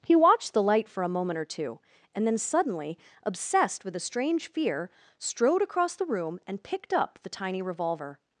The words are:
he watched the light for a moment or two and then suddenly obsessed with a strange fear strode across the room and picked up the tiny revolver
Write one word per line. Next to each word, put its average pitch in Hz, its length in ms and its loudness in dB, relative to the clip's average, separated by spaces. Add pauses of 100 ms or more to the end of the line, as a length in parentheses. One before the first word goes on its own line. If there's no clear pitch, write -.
he 330 120 6
watched 339 380 6
the 220 100 4
light 214 260 2
for 185 140 -4
a 175 60 -2
moment 180 280 -2
or 160 80 -4
two 135 340 -8 (360)
and 214 100 0
then 226 120 2
suddenly 180 600 -2 (260)
obsessed - 640 -2
with 180 100 -8
a 180 40 -4
strange 302 480 -2
fear 180 420 -2 (300)
strode 311 420 2
across 359 340 0
the 381 100 -4
room 180 420 -4
and 196 160 -8
picked - 300 -6
up - 300 0
the 185 60 -12
tiny 185 320 -4
revolver 165 580 -4 (220)